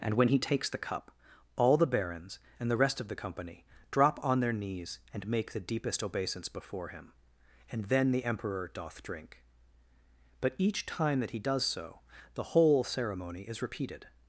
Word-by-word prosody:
And 110 -1 -1
when 125 +1 +7
he 135 +1 +6
takes 140 +1 +1
the - - -5
cup, - - -6 0.4
all 130 +5 +7
the 170 +1 +5
barons 95 -6 -3 0.2
and 120 -1 -1
the 120 - +3
rest 135 +1 +4
of 125 - -6
the - - -6
company 85 -3 -9 0.3
drop 140 +2 +5
on 130 -1 +4
their 120 -1 +2
knees 95 -5 -6
and 100 0 -7
make 115 -1 -1
the 110 - -4
deepest 115 +4 -2
obeisance 95 -4 -3
before - - -8
him, - - -14 0.6
and 110 -3 -4
then 130 +4 +4
the 125 -1 0
emperor 100 -6 -3
doth - - -10
drink. 65 - -11 1.0
But 130 - 0
each 205 +3 +1
time 150 -5 +1
that 120 - -2
he 115 - -5
does 135 +3 +1
so - - -2 0.3
the - - -2
whole 155 -5 +8
ceremony 95 -8 -4
is 115 +2 -8
repeated. - - -6
115 Hz, 185 wpm, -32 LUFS, 95-130 Hz, 1.0 s, whole